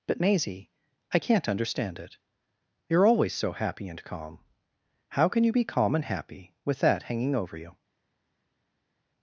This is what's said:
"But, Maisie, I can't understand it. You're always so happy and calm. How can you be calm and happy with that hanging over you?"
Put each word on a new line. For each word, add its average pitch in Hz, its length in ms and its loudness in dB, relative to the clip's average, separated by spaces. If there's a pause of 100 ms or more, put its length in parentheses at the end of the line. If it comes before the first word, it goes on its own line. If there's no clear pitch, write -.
"But, - 140 -2
Maisie, 156 520 0 (400)
I 170 80 2
can't 208 320 2
understand 101 500 -2
it. 85 180 -14 (720)
You're 180 180 6
always 185 260 4
so - 200 -2
happy 98 360 -4
and 82 140 -10
calm. 80 360 -10 (720)
How 156 180 2
can 233 140 2
you 226 100 2
be 233 140 2
calm 117 300 2
and 156 100 -2
happy 90 480 -8 (120)
with 139 160 -2
that 113 220 4
hanging 127 320 -2
over 90 220 -4
you?" 82 200 -14 (1500)